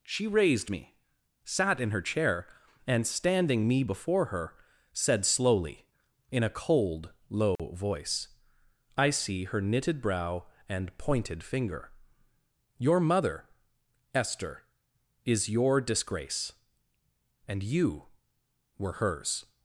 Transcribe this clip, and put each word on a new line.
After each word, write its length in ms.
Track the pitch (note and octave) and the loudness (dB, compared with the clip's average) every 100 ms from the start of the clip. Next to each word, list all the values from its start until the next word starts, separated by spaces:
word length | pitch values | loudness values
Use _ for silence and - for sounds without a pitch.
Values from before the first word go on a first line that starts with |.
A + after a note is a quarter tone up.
She 240 | - - G#3+ | -10 -6 0
raised 440 | G#3 F#3+ A#2 - | 4 6 4 0
me, 260 | F2+ - _ _ _ _ _ | -6 -8 _ _ _ _ _
sat 360 | - - F#3+ F#3 | -6 0 0 2
in 100 | A#2 | 0
her 120 | G2 | -2
chair, 460 | F2+ D3+ D3+ F2 - - _ _ - | -2 0 2 0 -4 -20 _ _ 0
and 200 | A#2 A2+ | 0 0
standing 600 | - F3 F#3 E3+ A#2+ A2 | -2 0 2 2 2 4
me 160 | C3 | 2
before 440 | A#2+ F#2+ - F#3+ D3+ | 0 -2 0 0 0
her, 300 | F#2 D#2+ - _ _ _ | -4 -6 -12 _ _ _
said 340 | - - A2+ G2 | -4 0 2 2
slowly 600 | - B2 G#2+ D#2 - _ _ _ _ _ | 2 4 4 2 -10 _ _ _ _ _
in 140 | C3 | -2
a 60 | A2 | -2
cold, 640 | - - D#3 G2 D#2+ D#2+ - _ | -2 2 2 2 -4 -10 -18 _
low 420 | G#2 G#2+ F2+ E2 | 0 2 0 -4
voice 540 | F2+ G2+ D#2+ - - - - _ _ _ _ _ - | -4 -4 -4 -4 -6 -8 -18 _ _ _ _ _ 0
I 140 | C#3+ | 2
see 340 | C#3+ - F#2 | 0 -4 -4
her 180 | F#2 G#2+ | -4 -2
knitted 400 | G2 A#2+ D#3 D#3 | 0 0 0 -2
brow 440 | A2 F#2 F2 F2 - _ - | -2 0 -2 -4 -8 _ -8
and 280 | F#2+ F2+ - | -6 -6 -6
pointed 440 | - C3+ - E2 | -2 0 -2 -10
finger 500 | - C3 A#2 D2+ - - - _ _ _ _ _ _ _ | -6 -4 -4 -6 -14 -20 -20 _ _ _ _ _ _ _
"Your 220 | B2+ F3+ | 2 4
mother, 480 | D#3+ F#3 A#2+ D2+ - - _ _ _ _ _ | 4 4 2 -4 -14 -20 _ _ _ _ _
Esther, 500 | C3+ A#2 - E2+ - _ _ _ _ _ _ | -2 -2 -4 -8 -10 _ _ _ _ _ _
is 240 | - A2+ - | -2 0 0
your 320 | A2 C3 C#3 | 0 2 2
disgrace, 720 | A#2 G#2+ - F2+ C2+ - - - _ _ _ _ _ _ _ _ - | 2 -4 -2 -6 -6 -8 -8 -12 _ _ _ _ _ _ _ _ -8
and 160 | G2 | -6
you 400 | G2+ E3 D3 D2 - _ _ _ _ _ _ - | -2 2 0 0 -14 _ _ _ _ _ _ -6
were 240 | G2 - | -6 0
hers. 460 | G#2 D2+ - - - _ | -2 -2 -6 -8 -10 _